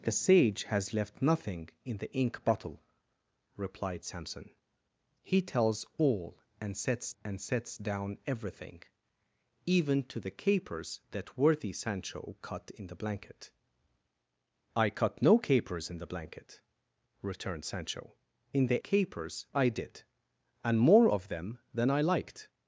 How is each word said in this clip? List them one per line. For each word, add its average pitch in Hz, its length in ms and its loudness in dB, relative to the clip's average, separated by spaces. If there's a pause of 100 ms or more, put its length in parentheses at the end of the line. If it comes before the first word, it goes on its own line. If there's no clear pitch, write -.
"The 110 80 0
sage 139 520 4
has 101 320 -2
left 107 260 -2
nothing 104 480 0 (160)
in 117 120 -6
the - 140 -6
ink 127 320 -2
bottle," 98 380 -2 (720)
replied 95 480 -4
Samson; - 460 -10 (720)
"he 190 220 2
tells 113 420 0 (140)
all 117 400 0 (200)
and 104 160 -4
sets - 480 -4
and 101 160 -6
sets - 380 -4
down 101 480 -4
everything, 92 560 -8 (840)
even 147 380 4
to - 140 -8
the 95 120 -6
capers 180 680 -2 (100)
that - 260 -8
worthy 147 340 2
Sancho - 680 -6
cut - 300 -10
in 98 160 -12
the 87 80 -12
blanket." - 560 -8 (1200)
"I 110 140 4
cut - 320 -2
no 185 160 8
capers 104 540 0
in 85 80 -8
the 85 80 -8
blanket," - 540 -12 (600)
returned 92 420 -6
Sancho; - 520 -8 (360)
"in 135 140 4
the 120 180 2
capers 185 800 -2
I 131 120 4
did, 92 340 -6 (600)
and 117 160 2
more 196 300 8
of 101 220 0
them 90 300 -6 (140)
than 117 160 0
I 143 120 2
liked." 156 480 -2 (180)